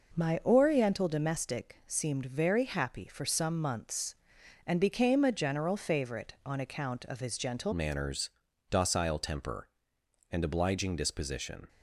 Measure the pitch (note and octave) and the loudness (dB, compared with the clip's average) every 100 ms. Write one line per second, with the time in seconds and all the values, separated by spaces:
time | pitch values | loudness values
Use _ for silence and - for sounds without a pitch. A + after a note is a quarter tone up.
0 | _ - E3 E3 - B3 D4 C#4+ G#3 G3 | _ -2 0 0 6 6 6 6 4 2
1 | F3+ D3+ D#3 E3 - A#2+ - - - - | 0 0 0 -2 -4 -6 -6 -20 -8 -4
2 | D#3 C#3 B2+ C3 E3 G#3+ C4 F3+ B2+ - | -2 -2 -4 0 2 2 0 -2 -2 -4
3 | F#2 - C#3+ - D#3+ E3 D3+ A2+ - - | -14 -8 -2 0 0 0 0 -2 -6 -6
4 | - - _ - - - - F3 G3 - | -6 -10 _ -20 -20 -14 -2 2 2 4
5 | B3 C4+ C#4 G#3 C#3+ D3 D#3+ G#3 - D3+ | 4 6 4 2 0 0 0 -2 0 -2
6 | B2 A2+ G#2 - C3+ C#3 C3 - C3+ B2 | 0 -6 -10 -14 -6 -4 -4 -4 -4 -4
7 | - B2 B2+ - B2+ B2 G3+ F3+ D#3 C#2+ | -8 -8 -6 -4 -4 -2 -2 0 0 -2
8 | C#2 C#2 - _ _ _ _ F#2+ F2+ F#2+ | -2 -4 -8 _ _ _ _ 2 4 2
9 | E2 D2+ - D2 C2 G#1 - _ _ _ | 2 0 -2 -4 -4 -8 -12 _ _ _
10 | _ _ _ F2 D#2+ E2+ F2+ G2 F#2+ E2 | _ _ _ -2 0 2 0 0 -2 -2
11 | D2 - C#2+ C2+ - - - _ | -4 -4 -6 -6 -8 -12 -16 _